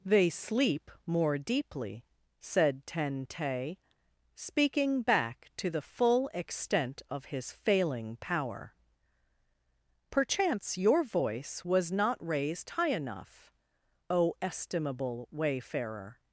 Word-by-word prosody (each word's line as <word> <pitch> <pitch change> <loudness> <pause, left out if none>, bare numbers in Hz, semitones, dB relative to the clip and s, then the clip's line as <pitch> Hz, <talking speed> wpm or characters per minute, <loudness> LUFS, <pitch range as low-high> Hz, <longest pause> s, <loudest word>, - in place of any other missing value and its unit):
"They 195 -2 +6
sleep 220 - 0 0.2
more 165 -4 +2
deeply," 140 - -3 0.3
said 140 -3 +2
Ten 140 -5 -3
teh, 140 +1 -3 0.6
speaking 280 -3 +2
back 115 - +2
to 185 - -1
the 160 -2 -2
full 245 - +3
extent 170 - -1
of 140 0 -6
his 130 -3 -6
failing 140 - +1
power; - - -4 1.4
"perchance 275 - +2
your 215 - +6
voice 175 - -3
was 180 -1 +2
not 205 +1 +1
raised 155 +1 -2
high 340 -2 +2
enough, 130 - -6 0.6
O 175 -1 +3
estimable 135 -9 -3
wayfarer. 125 -8 -3
165 Hz, 105 wpm, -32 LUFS, 135-205 Hz, 1.4 s, They